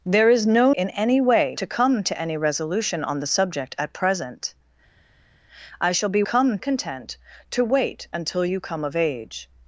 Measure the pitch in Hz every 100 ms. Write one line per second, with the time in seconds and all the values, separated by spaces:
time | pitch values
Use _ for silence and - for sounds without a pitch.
0 | 180 202 220 240 214 226 262 277 - -
1 | 220 262 254 226 139 131 - - 262 240
2 | 190 165 165 156 151 147 156 196 214 165
3 | 127 143 135 - 190 147 131 - 151 -
4 | 185 185 127 - - _ _ _ _ _
5 | _ _ _ _ _ - - - 175 180
6 | 208 196 202 240 269 208 - 269 175 131
7 | 113 - - - _ - 233 269 160 -
8 | - 175 160 180 180 185 - 165 147 165
9 | 160 123 110 - - -